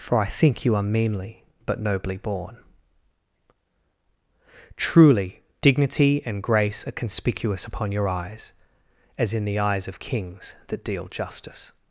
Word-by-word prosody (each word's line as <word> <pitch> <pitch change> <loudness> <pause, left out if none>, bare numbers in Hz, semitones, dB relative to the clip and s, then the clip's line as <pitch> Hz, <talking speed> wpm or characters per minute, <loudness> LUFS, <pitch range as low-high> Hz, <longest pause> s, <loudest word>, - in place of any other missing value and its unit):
For 120 - 0
I 105 - +1
think 140 +5 +2
you 120 - +4
are 105 - +1
meanly 110 0 -2 0.2
but - - -2
nobly 95 -3 -3
born; 95 -3 -7 2.2
truly 125 - +6 0.2
dignity 140 +1 +4
and 105 -4 -5
grace 105 -1 +1
are - - -5
conspicuous 110 -3 -1
upon 105 -3 -5
your 100 -1 -1
eyes 90 +4 -7 0.7
as 115 -1 0
in 110 -2 -2
the 105 0 -2
eyes 100 -2 0
of 95 -1 -10
kings 95 -7 -6
that - - -6
deal - - -5
justice. - - -8
105 Hz, 135 wpm, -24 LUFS, 95-115 Hz, 2.2 s, truly